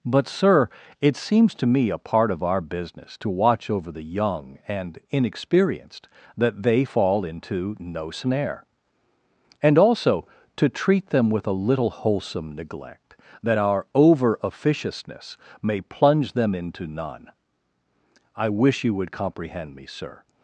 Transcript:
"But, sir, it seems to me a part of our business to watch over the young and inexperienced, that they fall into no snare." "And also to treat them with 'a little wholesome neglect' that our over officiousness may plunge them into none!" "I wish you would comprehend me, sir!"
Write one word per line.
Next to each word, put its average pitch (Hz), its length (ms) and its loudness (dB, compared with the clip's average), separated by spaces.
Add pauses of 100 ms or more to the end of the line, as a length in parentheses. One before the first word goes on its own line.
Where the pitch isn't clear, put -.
"But, 131 240 2
sir, 180 400 2 (320)
it 143 160 2
seems 220 400 2
to 127 120 0
me 123 220 2
a 85 80 -4
part 113 340 0
of 82 100 -4
our 90 200 0
business 85 580 -10
to 110 100 -4
watch 104 400 0
over 90 220 -4
the 80 120 -12
young 80 540 -6 (100)
and 92 300 -8 (140)
inexperienced, 131 960 -2 (280)
that 104 280 0
they 120 220 2
fall 101 420 0
into 90 540 -6
no 82 300 -8
snare." 127 560 -6 (960)
"And 151 160 6
also 165 480 4 (300)
to 147 140 2
treat 190 380 0
them 123 220 2
with 107 180 -2
'a 98 120 -2
little 120 320 0
wholesome 90 600 -4
neglect' 73 640 -14 (260)
that 113 160 0
our 101 380 0
over 135 480 6
officiousness - 960 -6 (260)
may 104 180 -2
plunge 147 520 2
them 107 240 0
into 87 320 -8
none!" 76 420 -10 (1040)
"I 110 140 -2
wish 117 340 2
you 110 120 0
would 95 180 -4
comprehend 82 640 -8
me, 67 100 -20
sir!" - 380 -16 (200)